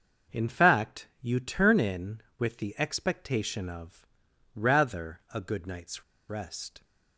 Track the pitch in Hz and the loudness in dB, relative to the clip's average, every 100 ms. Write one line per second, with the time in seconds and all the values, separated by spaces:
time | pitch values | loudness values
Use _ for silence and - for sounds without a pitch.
0 | _ _ _ 120 113 - 180 117 107 - | _ _ _ -4 -4 6 6 6 0 -10
1 | - _ 120 123 127 - 196 220 104 90 | -20 _ -2 -2 -2 4 6 6 2 -2
2 | 92 110 _ _ 117 - 104 - 147 - | -8 -10 _ _ -4 -4 -8 -4 -4 -2
3 | - - - 123 101 - 90 85 85 - | -4 -6 -2 -2 -2 -6 -8 -8 -12 -18
4 | _ _ _ _ _ 107 113 143 139 95 | _ _ _ _ _ -2 2 4 2 -2
5 | 82 85 _ 110 92 104 87 90 87 - | -8 -12 _ -10 -4 -6 -6 -10 -10 -16
6 | _ _ - 104 92 - - - _ _ | _ _ -10 -10 -8 -12 -14 -16 _ _
7 | _ | _